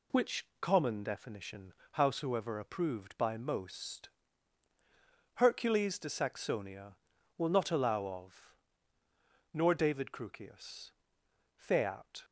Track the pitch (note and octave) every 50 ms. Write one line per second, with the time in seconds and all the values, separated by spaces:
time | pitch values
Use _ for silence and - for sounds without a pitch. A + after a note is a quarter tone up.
0 | _ _ - B3+ - - - - - _ _ _ - E3 G3 F#3 D3 B2 A2 G#2
1 | G#2 G#2+ G#2 - - B2 G#2+ G2+ - - - G2+ F#2+ F#2 - _ - _ - -
2 | C#3+ C#3 B2 - - C3 B2 A2+ G#2 A#2 A2 G#2+ G2+ _ - - F3 D#3 B2 G#2
3 | F#2+ - - - A#2+ A2 A2+ A2 A#2+ D3 C#3 G#2 F#2 F2+ - - - - - -
4 | - - _ _ _ _ _ _ _ _ _ _ _ _ _ _ _ _ _ _
5 | _ _ _ _ _ _ _ - B3 B3 A#3+ - - A#3 A3 G#3+ G#3 G3 F3+ -
6 | - D3 - - - C3 - - - - C3 G#2+ G2 F#2+ F#2+ G2 G2 G#2 A2 _
7 | _ _ _ _ _ _ _ - E3 D#3+ F3 G3 E3+ - F3 C#3+ C3 A#2 G#2+ G#2+
8 | G2+ F#2+ F#2+ F2+ F#2 F#2+ - - - - - _ _ _ _ _ _ _ _ _
9 | _ _ _ _ _ _ _ _ _ _ - D#3 E3 F3 E3+ D3 D#3+ D3+ D3 C3+
10 | C3+ - - - B2 G2 - - G#2+ - - - - - - - - - _ _
11 | _ _ _ _ _ _ _ _ _ _ _ _ - - F3 D3+ A2+ G2 F#2+ A2+
12 | - _ - - - _